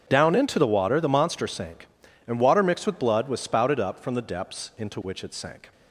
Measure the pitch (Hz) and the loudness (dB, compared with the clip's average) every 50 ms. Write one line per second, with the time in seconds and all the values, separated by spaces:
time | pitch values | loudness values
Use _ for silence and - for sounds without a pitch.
0 | _ - - 135 156 165 175 233 285 262 - 202 147 110 104 101 92 98 131 160 | _ 2 4 4 6 6 4 2 2 0 2 2 2 4 4 2 2 2 2 0
1 | 165 139 135 139 156 170 - - 120 104 - - 95 82 82 - - _ _ _ | 2 2 2 2 2 0 -2 -6 -6 -6 -6 -8 -10 -10 -12 -18 -20 _ _ _
2 | - - _ _ _ - 120 120 120 131 160 202 196 180 175 - - 214 175 - | -20 -20 _ _ _ -8 -2 2 4 4 4 4 4 2 0 0 -4 -6 -4 0
3 | 135 117 107 110 120 139 127 - - - - 113 117 131 147 123 101 92 104 - | 0 2 2 2 0 -2 -6 -6 -4 -2 0 2 2 2 0 0 -2 -4 -4 -6
4 | - 139 123 123 113 104 90 87 95 - - - - - _ - 110 101 - 117 | -6 -4 -4 -4 -4 -6 -8 -8 -8 -8 -10 -14 -14 -14 _ -10 -10 -8 -8 -8
5 | 90 95 92 - - 90 - - - - - - - - _ _ _ _ | -8 -8 -8 -10 -10 -12 -12 -12 -14 -14 -14 -18 -20 -20 _ _ _ _